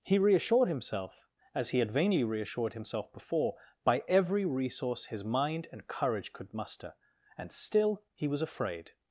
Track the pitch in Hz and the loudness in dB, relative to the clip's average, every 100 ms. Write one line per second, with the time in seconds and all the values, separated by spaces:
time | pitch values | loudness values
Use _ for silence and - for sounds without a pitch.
0 | - 196 202 185 - 240 220 143 - 101 | 2 4 6 4 4 4 4 0 -2 -4
1 | 95 - _ _ _ 143 120 127 110 117 | -6 -12 _ _ _ -4 0 2 2 2
2 | 196 180 113 110 104 - 113 110 107 110 | 2 2 2 -2 -4 -2 -4 -2 -4 -4
3 | - - - 165 120 - - _ - 120 | -6 -14 -4 0 0 -4 -20 _ 2 2
4 | - 185 175 202 190 131 131 - 127 120 | 4 2 4 0 0 0 -2 -2 -2 -2
5 | - 107 104 127 147 160 165 113 - - | -4 -4 0 0 0 -4 -8 -14 -12 -2
6 | 135 107 - - 101 110 - - 87 - | -2 -2 -6 -12 -10 -8 -6 -8 -10 -16
7 | _ _ _ - 175 - - 214 214 208 | _ _ _ -14 -6 -2 2 2 2 -2
8 | _ _ 147 143 151 - 104 85 82 _ | _ _ -4 -2 -4 -4 -4 -4 -10 _
9 | _ | _